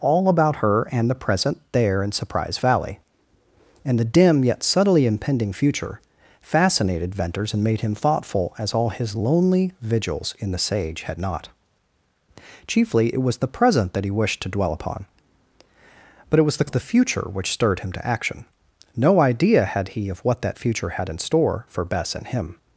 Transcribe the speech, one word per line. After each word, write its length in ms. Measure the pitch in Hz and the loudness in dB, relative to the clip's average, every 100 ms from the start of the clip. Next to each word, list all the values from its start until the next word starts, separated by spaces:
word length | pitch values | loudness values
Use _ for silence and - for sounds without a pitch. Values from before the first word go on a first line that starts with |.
All 260 | 139 165 190 | 2 2 4
about 300 | 175 156 - | 4 4 2
her 300 | 107 104 - | 2 2 0
and 180 | 123 117 | 0 0
the 60 | |
present 460 | 127 - 98 143 - _ | 0 0 0 0 -4 _
there 280 | 123 110 98 | 0 2 0
in 100 | 101 | -2
Surprise 460 | - - 90 80 - | -4 -4 -4 -4 -2
Valley, 420 | 127 113 - - _ _ _ _ _ _ _ _ | 2 2 -2 -12 _ _ _ _ _ _ _ _
and 140 | 143 120 | -2 0
the 60 | |
dim 380 | 117 160 180 151 | 4 4 6 4
yet 200 | 123 - | 2 0
subtly 420 | - 180 202 170 | -2 2 4 4
impending 480 | 123 104 - 135 104 | 2 0 -2 -2 -2
future, 480 | 95 143 - - - _ _ _ _ | 0 0 0 -8 -10 _ _ _ _
fascinated 720 | - 156 185 - 92 87 90 | -2 2 4 2 0 0 -4
Venters 400 | 95 87 92 104 | -4 -4 -4 -4
and 100 | 104 | 0
made 180 | 110 110 | 0 0
him 120 | 110 | -2
thoughtful 640 | 104 151 151 - 101 90 - | 0 0 0 -2 -2 -2 -4
as 160 | 107 | -4
all 160 | 113 117 | 0 -2
his 260 | - 117 | -2 -6
lonely 580 | 107 110 165 185 185 185 - | -2 0 2 4 2 0 -4
vigils 540 | 110 113 92 76 - - | -2 -2 0 -6 -6 -6
in 120 | 104 | -6
the 60 | 90 | -4
sage 460 | - 104 80 80 | -2 -2 -2 -6
had 160 | - 82 | -8 -6
not. 300 | 95 82 - _ _ _ _ _ _ _ _ - - - | -6 -6 -10 _ _ _ _ _ _ _ _ -20 -20 -20
Chiefly 480 | - - 117 117 113 | -2 0 2 2 2
it 80 | - | 0
was 160 | 127 - | -2 -2
the 100 | 131 | -6
present 460 | - 247 151 92 | 2 4 4 0
that 120 | 98 | -2
he 60 | 95 | -2
wished 300 | 101 104 - | -2 -2 -4
to 80 | 95 | -6
dwell 240 | 101 92 | -2 -2
upon; 320 | 78 - - 98 _ _ _ _ _ - _ - - - - - | -2 -6 -8 -12 _ _ _ _ _ -20 _ -20 -20 -20 -20 0
but 80 | 156 | 2
it 60 | |
was 120 | 151 - | 2 0
the 80 | |
of 80 | 143 | -2
the 80 | 123 | -2
future 480 | - 240 247 - - | 2 2 2 -2 -4
which 220 | 95 92 | -6 -6
stirred 280 | - 110 92 | 0 0 0
him 120 | 95 | -4
to 160 | 87 117 | -6 -4
action. 380 | 117 - - - _ _ _ _ - | -4 -4 -8 -16 _ _ _ _ 0
No 240 | 139 196 | 4 6
idea 460 | 135 117 196 208 95 | 4 2 4 4 2
had 240 | 101 95 | -2 -4
he 180 | - 98 | -6 -6
of 160 | 92 | -2
what 160 | 123 120 | -2 0
that 180 | 98 - | -4 -2
future 320 | 120 110 90 | -2 -2 -4
had 200 | - 90 | -6 -6
in 80 | 85 | -8
store 480 | - 160 143 87 - | 0 2 2 -2 -6
for 160 | - | -6
Bess 320 | 87 90 85 - | -2 -4 -4 -8
and 120 | 113 | -6
him. 300 | 127 90 - _ | -6 -6 -12 _